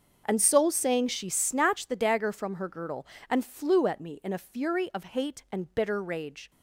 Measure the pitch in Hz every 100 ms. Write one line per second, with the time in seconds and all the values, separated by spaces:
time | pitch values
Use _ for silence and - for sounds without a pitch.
0 | _ _ - 214 - 285 330 - 262 247
1 | 247 - 190 - - 262 330 415 - 220
2 | 220 220 214 208 196 180 190 165 165 135
3 | - - - 262 - - 294 370 233 156
4 | 165 147 190 185 - 247 302 349 370 190
5 | 180 254 285 - _ 202 175 - 208 202
6 | 180 165 151 143 - _